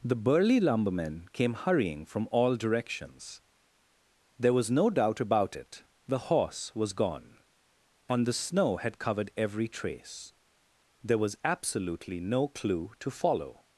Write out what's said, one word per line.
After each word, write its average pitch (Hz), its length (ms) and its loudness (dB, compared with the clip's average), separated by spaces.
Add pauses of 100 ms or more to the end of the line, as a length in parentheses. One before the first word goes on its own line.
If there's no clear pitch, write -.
The 123 120 2
burly 165 440 4
lumbermen 92 720 2
came 120 220 0
hurrying 101 540 0
from 110 240 -4
all 123 240 4
directions. 107 840 -4 (1000)
There 123 140 4
was 120 180 2
no 170 180 4
doubt 110 300 2
about 107 360 2
it - 300 -14 (240)
the 127 220 -4
horse 110 440 0
was 107 200 -2
gone, 87 460 -4 (680)
and 123 160 2
the 120 80 0
snow 160 440 0
had - 200 -6
covered 104 380 -2
every 110 320 -2
trace. - 680 -10 (720)
There 113 140 2
was 107 260 0
absolutely 95 760 -4
no 123 260 0
clue 90 540 -4
to 139 100 -6
follow. 90 520 -2 (140)